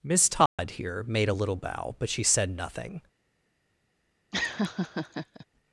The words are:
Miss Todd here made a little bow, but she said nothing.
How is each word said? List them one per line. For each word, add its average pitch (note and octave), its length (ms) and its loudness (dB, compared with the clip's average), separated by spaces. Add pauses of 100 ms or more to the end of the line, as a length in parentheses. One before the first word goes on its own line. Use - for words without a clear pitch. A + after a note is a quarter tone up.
Miss E3 260 4
Todd - 420 2
here F#2+ 360 -6
made A2 220 4
a G2+ 60 4
little G2 220 2
bow, - 420 -6
but A#2 100 -2
she - 140 -2
said F#2+ 340 2
nothing. A#2 460 -8 (2750)